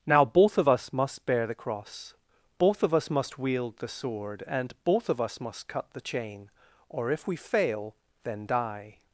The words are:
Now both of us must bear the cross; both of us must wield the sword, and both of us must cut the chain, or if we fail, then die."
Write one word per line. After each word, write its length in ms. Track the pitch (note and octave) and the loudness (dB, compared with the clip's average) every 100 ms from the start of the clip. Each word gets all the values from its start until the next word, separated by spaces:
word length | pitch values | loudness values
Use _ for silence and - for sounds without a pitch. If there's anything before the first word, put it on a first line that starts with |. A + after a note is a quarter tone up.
Now 200 | - D3 | 6 6
both 320 | C3 F3 G#3 - | 6 6 6 6
of 120 | C#3+ | 4
us 260 | B2 - | 4 2
must 320 | C3 C3+ - | -2 -2 -4
bear 200 | - B2 | 0 0
the 100 | A2+ | 0
cross; 580 | A2+ - G#2 - - - _ _ _ _ _ | -6 -6 -8 -8 -18 -18 _ _ _ _ _
both 260 | F#3 G#3 | 2 4
of 100 | F#3 | 2
us 160 | D#3+ - | 2 2
must 280 | D3 C3 - | -2 -2 -4
wield 420 | C3 B2+ A#2+ - | -2 -2 -2 -8
the 100 | A#2 | -10
sword, 560 | - C3+ G#2+ G#2 G#2 - | -6 -6 -6 -8 -10 -6
and 260 | C#3 B2+ - | -6 -6 -4
both 240 | - G#3+ - | 0 2 2
of 100 | B2+ | -2
us 220 | A2+ - | -2 -4
must 260 | A#2+ - - | -10 -10 -8
cut 200 | C3+ - | -8 -8
the 100 | C3+ | -14
chain, 480 | - C3 A2 G#2 G2+ _ _ _ _ | -6 -6 -6 -12 -18 _ _ _ _
or 240 | C3+ A#2 | -6 -4
if 160 | D#3 - | -4 -4
we 80 | |
fail, 600 | F3 - A3 D#3+ G#2+ G#2+ _ _ _ | -8 -2 0 0 -2 -8 _ _ _
then 220 | A#2+ G#2+ | -8 -8
die." 540 | G#2 B2 A#2 G#2 G#2 - _ | -2 -2 -2 -10 -16 -20 _